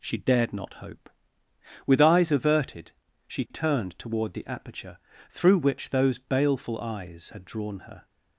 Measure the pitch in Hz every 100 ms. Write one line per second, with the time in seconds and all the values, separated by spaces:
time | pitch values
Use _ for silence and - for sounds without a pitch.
0 | - 107 - 123 117 101 98 - 101 87
1 | - _ _ _ _ _ - - - 131
2 | 151 175 170 143 151 156 - - - _
3 | _ _ _ - 120 - 160 139 95 -
4 | 117 110 110 98 - 127 - - 95 87
5 | _ - - - 175 196 139 135 - 131
6 | 135 120 _ 135 147 135 - 113 117 107
7 | 87 85 - 104 92 110 104 101 - 90
8 | _ _ _